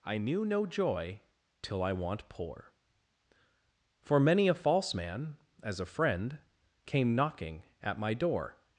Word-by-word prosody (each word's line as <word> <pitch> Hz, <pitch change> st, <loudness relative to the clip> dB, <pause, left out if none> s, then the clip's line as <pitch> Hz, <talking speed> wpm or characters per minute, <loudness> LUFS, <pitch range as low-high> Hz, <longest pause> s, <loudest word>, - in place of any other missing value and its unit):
I 105 Hz, +2 st, -3 dB
knew 150 Hz, -, 0 dB
no 210 Hz, 0 st, +1 dB
joy 105 Hz, -, -2 dB, 0.4 s
till 95 Hz, -1 st, -3 dB
I 95 Hz, +1 st, +1 dB
want 90 Hz, -1 st, -5 dB
poor; -, -, -11 dB, 1.3 s
For 145 Hz, -1 st, +4 dB
many 170 Hz, +8 st, +7 dB
a 180 Hz, -, +7 dB
false 185 Hz, +5 st, +2 dB
man 130 Hz, -, -6 dB, 0.3 s
as 100 Hz, -3 st, -6 dB
a 90 Hz, -, -3 dB
friend 100 Hz, -, 0 dB, 0.5 s
Came 125 Hz, -5 st, +3 dB
knocking 105 Hz, -, -1 dB, 0.2 s
at 100 Hz, 0 st, -4 dB
my 110 Hz, 0 st, 0 dB
door. 170 Hz, +9 st, -2 dB
120 Hz, 145 wpm, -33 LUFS, -, 1.3 s, many